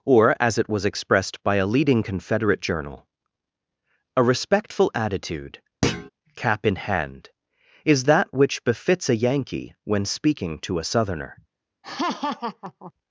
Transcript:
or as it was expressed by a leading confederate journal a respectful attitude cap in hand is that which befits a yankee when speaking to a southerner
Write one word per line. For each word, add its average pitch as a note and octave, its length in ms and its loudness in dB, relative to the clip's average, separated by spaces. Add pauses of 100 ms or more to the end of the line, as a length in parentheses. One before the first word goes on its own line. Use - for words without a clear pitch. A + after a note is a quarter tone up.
or B2+ 340 6
as A#2 180 2
it A#2 120 -2
was G2+ 160 -2
expressed - 580 0
by G2+ 120 0
a G2 120 2
leading B2+ 340 2
confederate G#2 600 0
journal C#2+ 440 -6 (1080)
a C3 80 4
respectful F#3 720 0
attitude F#2 640 -6 (760)
cap A2 320 -2
in G2+ 80 2
hand D2+ 560 -6 (560)
is C3+ 200 4
that D#3 280 2
which C3+ 300 0
befits - 440 0
a B2 80 2
yankee A2+ 680 -2
when G2+ 200 0
speaking G2 580 -2
to F2 180 -4
a D#2+ 40 -8
southerner F#2 540 -4 (1700)